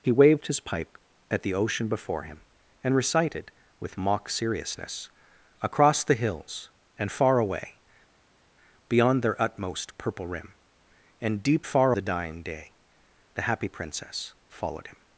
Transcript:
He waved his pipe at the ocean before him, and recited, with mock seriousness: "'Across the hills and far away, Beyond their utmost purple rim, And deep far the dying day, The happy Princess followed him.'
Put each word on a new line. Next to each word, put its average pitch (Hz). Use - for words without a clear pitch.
He 131
waved 143
his -
pipe -
at 107
the 98
ocean 107
before 95
him, 76
and 131
recited, 160
with -
mock 98
seriousness: -
"'Across -
the 139
hills 107
and 120
far 131
away, 101
Beyond 120
their 113
utmost 95
purple 95
rim, 87
And 107
deep 151
far 131
the 104
dying 85
day, 80
The -
happy 110
Princess -
followed -
him.' -